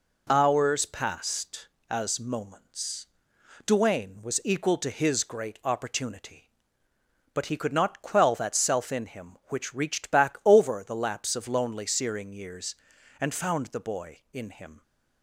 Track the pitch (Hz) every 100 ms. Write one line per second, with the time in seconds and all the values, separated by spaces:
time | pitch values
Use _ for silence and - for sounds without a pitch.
0 | _ _ - 139 143 147 143 143 - -
1 | 120 87 - - - - - _ _ 117
2 | 107 - 120 120 98 95 _ - - -
3 | - _ _ _ _ - - 208 220 165
4 | 95 98 110 - - 190 185 170 135 -
5 | 156 123 - 113 110 - 135 123 123 -
6 | 127 101 - - _ _ _ _ _ _
7 | _ _ _ - - 151 143 147 190 -
8 | - 208 147 117 110 - - 131 - 131
9 | 113 101 87 92 _ 135 - 123 151 -
10 | - 147 139 - 185 214 131 104 98 113
11 | 117 101 - 127 120 123 123 107 104 -
12 | 123 107 98 101 95 90 - - _ _
13 | _ - - - 180 165 120 120 110 98
14 | 87 73 _ 131 107 - 87 76 _ _
15 | _ _